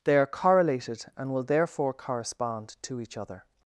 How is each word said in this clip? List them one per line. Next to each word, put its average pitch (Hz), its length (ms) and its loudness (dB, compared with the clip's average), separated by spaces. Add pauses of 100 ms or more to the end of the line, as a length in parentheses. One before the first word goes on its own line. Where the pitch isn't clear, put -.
They 143 140 4
are 139 80 6
correlated 151 800 2 (100)
and 135 160 -6
will 131 120 -2
therefore 147 500 0
correspond 117 880 -6
to 127 160 -8
each 113 180 -10
other. 98 280 -12 (200)